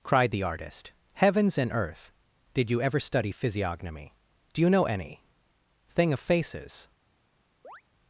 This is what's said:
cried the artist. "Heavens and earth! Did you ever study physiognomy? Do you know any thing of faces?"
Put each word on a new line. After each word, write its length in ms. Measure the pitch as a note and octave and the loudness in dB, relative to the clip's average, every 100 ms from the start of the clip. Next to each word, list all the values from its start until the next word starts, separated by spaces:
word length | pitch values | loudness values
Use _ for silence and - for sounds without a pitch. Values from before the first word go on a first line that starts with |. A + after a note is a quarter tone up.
cried 280 | - C3+ B2 | 4 4 4
the 120 | G2+ | 0
artist. 500 | F#2 D#2+ D#2+ - - _ _ | -2 -4 -10 -12 -14 _ _
"Heavens 460 | - G3 F#3+ G3+ D#3+ | 2 4 4 2 2
and 120 | A#2+ | 0
earth! 400 | A#2 E2+ E2 - _ _ _ _ | -2 -4 -8 -20 _ _ _ _
Did 160 | - A2+ | -2 0
you 100 | A#2+ | 0
ever 180 | C3 D3 | 0 -2
study 320 | - C3+ G#2 | 0 -2 -2
physiognomy? 800 | - B2+ G2+ F#2 E2+ F2 D2+ D2 _ _ _ _ | -4 -4 -2 -4 -4 -10 -12 -16 _ _ _ _
Do 80 | - | 0
you 80 | E3+ | 4
know 160 | F#3+ | 4
any 380 | - G2+ D2+ - _ _ _ _ _ _ _ | 2 -2 -6 -16 _ _ _ _ _ _ _
thing 240 | - E3+ | 0 2
of 80 | C3+ | 0
faces?" 680 | - F3 D#3 D#2+ - - - _ _ _ _ _ _ _ - - _ _ | 0 0 0 -8 -10 -12 -12 _ _ _ _ _ _ _ -20 -20 _ _